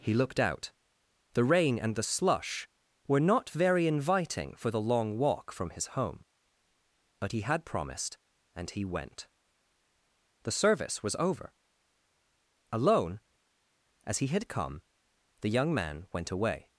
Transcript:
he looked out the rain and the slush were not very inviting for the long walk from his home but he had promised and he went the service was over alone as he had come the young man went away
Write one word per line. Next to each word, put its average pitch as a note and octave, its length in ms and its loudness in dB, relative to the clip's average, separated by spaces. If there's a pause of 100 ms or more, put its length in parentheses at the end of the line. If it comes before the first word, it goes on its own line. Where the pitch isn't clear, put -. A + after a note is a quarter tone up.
he A2 140 2
looked B2+ 240 2
out F#2+ 320 0 (640)
the A#2+ 80 6
rain C#3+ 340 4
and A2+ 180 -2
the G#2+ 140 -4
slush - 580 -2 (400)
were C#3 120 4
not G3 320 4
very F3 340 2
inviting D3+ 680 0
for - 160 -2
the A2 100 0
long A2 380 0
walk C3 320 0
from F2 180 -6
his - 280 -8
home A2+ 280 -4 (960)
but G2+ 120 -4
he A2+ 100 -2
had D3+ 240 -2
promised - 520 -6 (380)
and E2+ 160 -8
he G#2 120 -4
went E2+ 440 -6 (1120)
the - 160 -4
service - 460 2
was G#2 160 -2
over F3 340 -2 (1200)
alone A#2 460 2 (840)
as - 140 -4
he C#3 80 0
had F#3+ 220 -2
come D2 340 -6 (600)
the G#2+ 80 0
young C3 220 2
man E2+ 400 -4
went E2+ 200 -4
away F#2 340 -2 (120)